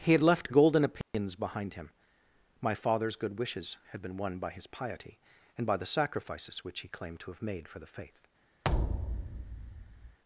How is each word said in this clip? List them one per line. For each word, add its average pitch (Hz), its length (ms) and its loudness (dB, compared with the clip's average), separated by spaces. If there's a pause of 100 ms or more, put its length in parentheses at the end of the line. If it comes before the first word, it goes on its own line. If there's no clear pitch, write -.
He 165 100 6
had 156 100 6
left 165 280 4
golden 147 320 8
opinions 101 520 -2
behind 101 400 -6
him. 80 160 -12 (680)
My 110 140 2
father's 110 420 2
good 101 220 -4
wishes 107 400 -4 (140)
had 104 100 -10
been 92 160 -8
won 95 220 -2
by 90 100 -4
his 82 160 -10
piety - 540 -10 (400)
and 117 80 0
by 101 100 4
the 90 80 -4
sacrifices - 800 -2
which - 160 -8
he - 80 -12
claimed 85 320 -10
to - 120 -10
have 90 120 -10
made 95 240 -6
for - 100 -16
the 78 80 -12
faith. - 420 -16 (2000)